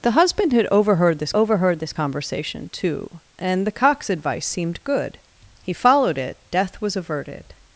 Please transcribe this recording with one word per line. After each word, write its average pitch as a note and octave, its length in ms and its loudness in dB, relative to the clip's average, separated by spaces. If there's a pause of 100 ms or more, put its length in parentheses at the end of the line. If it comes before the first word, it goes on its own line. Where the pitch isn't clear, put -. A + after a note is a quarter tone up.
The A#3+ 100 2
husband F4 400 2
had A#3 200 4
overheard F3+ 480 4
this D3+ 160 -4
overheard F#3 460 2
this D#3+ 140 -8
conversation, - 800 -6
too, - 380 -4 (300)
and F#3 280 0
the G#3 60 -2
cock's C#4 380 0
advice D3+ 360 -2
seemed E3+ 360 -6
good. B3 360 -4 (440)
He - 100 -6
followed B3 460 2
it, B2+ 200 -6 (120)
death F#3 300 -2
was G#3 160 -4
averted. D3 580 -8 (220)